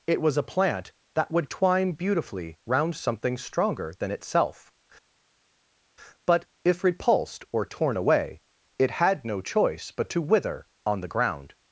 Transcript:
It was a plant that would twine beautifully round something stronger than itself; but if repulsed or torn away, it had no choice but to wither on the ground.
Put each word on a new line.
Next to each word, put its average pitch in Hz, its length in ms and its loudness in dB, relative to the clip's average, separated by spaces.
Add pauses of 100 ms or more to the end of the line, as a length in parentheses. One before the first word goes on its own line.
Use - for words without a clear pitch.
It 165 120 2
was 147 160 2
a 139 140 -2
plant 147 440 -2 (200)
that - 160 0
would 165 220 0
twine 185 420 2
beautifully 143 720 -4
round 151 300 0
something 123 420 -2
stronger 120 600 -2
than 98 120 -2
itself; - 600 -2 (1500)
but 170 200 4 (180)
if 180 180 2
repulsed 180 720 0
or 110 120 0
torn 135 320 -2
away, 92 440 2 (400)
it 131 100 4
had 170 340 0
no 107 160 -4
choice 92 520 -2
but - 180 -4
to 175 120 -2
wither 131 440 0 (180)
on 104 180 0
the 87 120 -8
ground. 90 400 -2 (180)